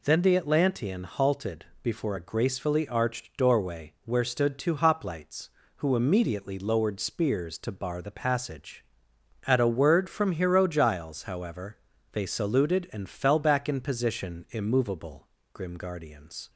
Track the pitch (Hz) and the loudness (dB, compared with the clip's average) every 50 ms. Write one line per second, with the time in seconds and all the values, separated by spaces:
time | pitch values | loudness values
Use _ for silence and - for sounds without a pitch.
0 | _ 143 156 175 175 190 180 180 135 147 151 160 180 190 185 - 120 98 92 90 | _ 4 2 4 4 4 2 2 2 2 4 4 4 2 0 -2 -6 -6 -6 -6
1 | 92 90 - - 135 139 143 135 - 98 82 80 - - - - - 120 107 - | -8 -8 -2 2 2 2 2 0 -4 -6 -6 -6 -14 -20 -20 -4 -4 -4 -4 -2
2 | - 107 98 92 85 - - 113 120 131 127 - - 151 147 156 156 - 123 117 | -4 -4 -4 -4 -8 -4 0 0 0 0 0 -2 -2 0 0 0 -2 0 0 0
3 | 117 117 - - - - _ - 131 127 123 110 95 90 85 82 80 73 _ _ | 0 0 -2 -6 -16 -16 _ 2 4 4 4 4 2 -2 -6 -8 -10 -14 _ _
4 | _ 113 120 123 120 123 - - 143 143 135 - - 175 160 143 - 160 156 - | _ -2 0 0 0 0 0 0 0 0 0 -2 -2 -2 0 4 2 2 2 2
5 | - 95 82 80 76 _ - - - - _ _ _ _ _ _ - 139 131 117 | -4 -8 -8 -8 -12 _ -14 -14 -14 -16 _ _ _ _ _ _ 0 0 2 2
6 | 120 139 180 233 226 156 107 101 - 98 98 95 95 107 113 113 110 107 101 98 | 4 4 4 4 4 2 0 -2 -4 -6 -8 -4 -2 0 2 2 2 0 -2 -4
7 | - - _ - 170 147 110 92 85 82 - - - - 92 - 98 90 87 87 | -8 -10 _ 0 0 0 0 0 -2 -6 -10 -8 -8 -8 -6 -6 -6 -6 -6 -6
8 | 85 - - - - 127 127 123 - - 82 - - - - - _ _ _ _ | -8 -10 -12 -4 -2 -2 -2 -2 -4 -8 -12 -12 -14 -18 -20 -20 _ _ _ _
9 | _ _ _ _ _ _ _ - - - 131 120 120 120 117 120 139 147 165 180 | _ _ _ _ _ _ _ -12 0 2 4 4 4 4 4 4 6 6 6 4
10 | 185 185 - - 208 196 170 151 180 185 180 190 190 180 151 151 131 117 98 87 | 2 -2 -4 -2 0 0 2 0 2 4 4 4 4 4 4 4 4 4 2 0
11 | 82 80 78 - - - 95 90 90 85 78 90 92 104 110 _ _ _ _ _ | -6 -10 -12 -12 -8 -6 -6 -6 -6 -8 -8 -8 -10 -10 -12 _ _ _ _ _
12 | _ _ - 110 98 87 - - 107 101 107 131 143 147 175 190 175 - - 104 | _ _ -4 -4 -4 -2 -2 -2 -2 2 4 2 4 4 0 -2 -2 -4 -8 -8
13 | 98 - - - - 135 147 156 143 156 147 139 139 - 143 135 123 143 127 117 | -8 -8 -8 0 2 2 2 4 4 2 2 2 0 -2 -4 -2 -2 -4 -4 0
14 | 120 117 107 - - 90 85 85 85 _ - 110 101 107 123 131 120 104 95 80 | 0 -2 -2 -2 -8 -8 -8 -10 -12 _ -6 -4 -2 2 2 2 2 0 -4 -6
15 | - 80 73 - _ _ _ _ _ _ _ - 95 87 87 85 90 90 87 85 | -6 -12 -12 -14 _ _ _ _ _ _ _ -8 -8 -8 -6 -8 -8 -8 -8 -8
16 | 82 78 76 73 73 80 - - - - _ | -10 -14 -16 -18 -18 -16 -16 -16 -16 -16 _